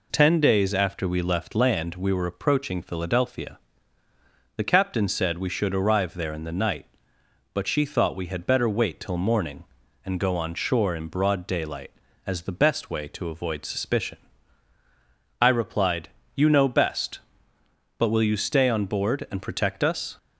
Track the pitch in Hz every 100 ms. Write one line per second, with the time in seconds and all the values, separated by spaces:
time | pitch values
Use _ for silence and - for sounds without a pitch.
0 | _ - 147 170 143 107 98 98 98 -
1 | 92 90 87 85 - 107 123 87 85 92
2 | 98 92 87 - - 143 - 92 - 82
3 | - 120 123 - 73 - _ _ _ _
4 | _ _ _ _ _ - 107 180 196 117
5 | 101 - 90 85 92 - 101 95 101 107
6 | 92 90 80 78 80 87 107 82 - _
7 | _ _ _ _ _ 98 95 151 147 -
8 | 95 78 87 90 87 127 117 104 104 -
9 | - 87 98 113 80 69 - _ _ _
10 | - 92 95 90 80 87 - 123 101 85
11 | 80 92 98 98 90 90 78 71 69 _
12 | _ _ - 90 - 87 151 - - 78
13 | 73 - 85 78 87 76 - - - 117
14 | - - _ _ _ _ _ _ _ _
15 | _ _ _ _ 123 123 107 - 95 85
16 | - _ _ - 151 151 135 131 98 -
17 | - - _ _ _ _ _ _ _ _
18 | 113 110 110 104 - 139 127 113 98 104
19 | 101 139 - 95 - 92 98 - 151 170
20 | - - _